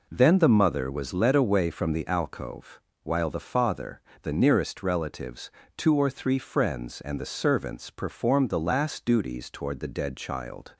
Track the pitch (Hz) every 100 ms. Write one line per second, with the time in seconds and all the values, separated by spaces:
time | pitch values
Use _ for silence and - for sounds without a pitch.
0 | _ 87 135 185 160 107 95 71 65 71
1 | 69 92 113 143 113 101 85 - 85 80
2 | - 87 80 - 62 57 - - _ _
3 | 78 82 80 80 - 127 120 78 55 -
4 | _ - - 78 131 113 78 - 92 87
5 | 78 - 64 60 - - - - 160 147
6 | 143 - 131 135 - 147 104 64 60 -
7 | 71 71 67 - 151 131 64 57 - -
8 | 90 - 117 139 127 87 82 127 151 -
9 | - 120 73 62 - - 71 69 73 -
10 | 71 65 - 67 60 50 -